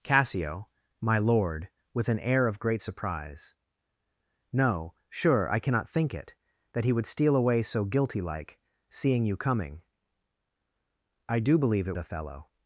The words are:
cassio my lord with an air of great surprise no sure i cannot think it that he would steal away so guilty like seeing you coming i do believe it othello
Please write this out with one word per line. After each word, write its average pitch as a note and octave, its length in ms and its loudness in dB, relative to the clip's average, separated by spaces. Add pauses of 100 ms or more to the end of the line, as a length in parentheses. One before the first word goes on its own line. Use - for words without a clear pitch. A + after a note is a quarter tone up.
cassio G2 640 0 (300)
my A2+ 200 2
lord G2 500 2 (240)
with A#2 160 -2
an A2 100 0
air B2+ 280 0
of G#2 120 -4
great A2+ 220 -2
surprise D2+ 760 -8 (960)
no G#2 400 0 (160)
sure B2 420 2
i A2 80 0
cannot A#2+ 300 -2
think D#3+ 240 -2
it - 220 -10 (380)
that A#2 120 -2
he B2 80 2
would A2+ 120 0
steal D3 300 2
away A#2+ 280 2
so G#2+ 220 -2
guilty B2 360 0
like D#2 380 -8 (300)
seeing B2 360 0
you G2+ 120 0
coming E2+ 440 -4 (1500)
i A#2 120 0
do C3 180 4
believe A2 300 2
it F#2+ 100 -4
othello D#2 520 -8 (160)